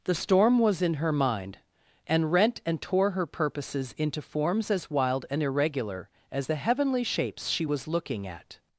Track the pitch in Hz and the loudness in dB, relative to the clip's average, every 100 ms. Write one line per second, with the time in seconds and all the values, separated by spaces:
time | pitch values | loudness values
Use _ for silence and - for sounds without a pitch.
0 | - 170 - 190 220 247 226 170 175 147 | -2 -2 4 6 6 6 4 2 0 0
1 | 160 147 131 107 95 - _ _ _ _ | 0 2 2 0 -6 -12 _ _ _ _
2 | - 165 156 175 226 - - 165 - 185 | -2 0 2 4 4 2 -4 -4 0 2
3 | 196 185 170 - 151 143 - 139 131 - | 2 0 -4 -2 -2 -2 -4 -4 -6 -4
4 | 151 151 - 151 156 208 208 190 - 147 | -4 -4 -6 -2 0 0 0 -2 0 0
5 | 127 131 - 147 143 139 151 135 107 92 | 2 0 -2 -2 0 2 0 0 -4 -6
6 | 90 _ _ 135 135 151 156 247 277 254 | -10 _ _ -6 -4 -2 0 0 0 0
7 | 240 - 120 - - - 156 147 - 170 | -2 -2 -2 -4 -6 -4 -2 -2 -2 -4
8 | - 107 98 85 - - _ | -2 -6 -6 -10 -16 -20 _